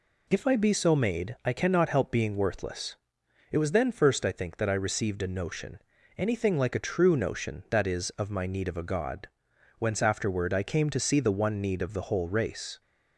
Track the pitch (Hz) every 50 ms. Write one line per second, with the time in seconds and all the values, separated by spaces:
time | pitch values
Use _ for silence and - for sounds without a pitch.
0 | _ _ _ _ _ _ 185 196 - 262 269 220 196 214 202 - - 175 160 143
1 | 127 101 85 82 90 104 123 _ _ - 127 - - 185 190 175 165 - - 139
2 | 123 - - 117 113 107 101 101 98 90 - - - - - - - - - _
3 | _ _ _ _ _ _ _ _ _ _ - 147 156 147 160 220 254 254 - -
4 | 151 139 123 - - 101 - - 95 85 - - 107 98 98 98 95 92 - -
5 | 113 107 101 104 101 92 92 92 87 80 - - - - - - _ _ _ _
6 | _ _ _ - 175 220 240 - - 214 180 143 127 123 - - - - - -
7 | 175 185 170 131 98 82 85 - - - - 71 - _ - 107 98 95 90 87
8 | 87 - - - 107 98 104 95 92 92 95 98 95 90 82 87 85 85 95 87
9 | 76 65 65 - - - _ _ _ _ _ _ _ _ _ _ 113 113 107 -
10 | 117 107 104 - - 101 90 92 87 92 98 95 101 - - 156 151 151 - 131
11 | - - 143 143 123 110 98 98 107 107 107 101 101 98 92 90 - - 107 92
12 | - - 110 95 85 85 95 110 110 - - - - - - - _ _ _ _
13 | _ _ _